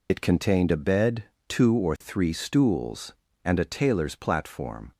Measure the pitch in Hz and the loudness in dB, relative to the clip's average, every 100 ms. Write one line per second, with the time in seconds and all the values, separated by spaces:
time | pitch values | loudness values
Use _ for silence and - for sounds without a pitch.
0 | - 92 - 87 - 92 87 80 73 95 | -2 -2 2 2 4 2 2 2 2 2
1 | 113 117 - _ _ - 120 117 90 78 | 2 -2 -12 _ _ 2 4 4 0 -4
2 | - 98 85 80 - 143 131 80 58 53 | -6 -2 -2 -2 -2 2 2 0 -4 -10
3 | - _ _ _ 90 90 82 - 139 101 | -14 _ _ _ -2 0 -2 -2 0 0
4 | 76 - - 80 - - 64 55 55 | -2 -4 -2 -2 -4 -10 -10 -10 -16